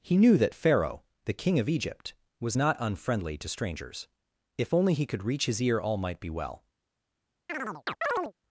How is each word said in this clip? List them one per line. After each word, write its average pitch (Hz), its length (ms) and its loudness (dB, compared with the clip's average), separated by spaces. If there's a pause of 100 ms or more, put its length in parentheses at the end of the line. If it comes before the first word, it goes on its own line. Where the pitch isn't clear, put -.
He - 160 0
knew 220 200 8
that 113 180 2
Pharaoh, 87 480 4 (220)
the - 80 -2
King 175 260 0
of 110 100 0
Egypt, - 440 -6 (260)
was 117 180 -2
not 147 240 0
unfriendly 98 580 -4
to 82 120 -10
strangers. - 580 -8 (500)
If - 160 -2
only 185 200 2
he 147 120 0
could 98 180 -6
reach 131 220 -2
his 120 160 -2
ear 120 180 2
all 107 180 -2
might 92 220 -4
be 85 100 -8
well. 78 340 -8 (1900)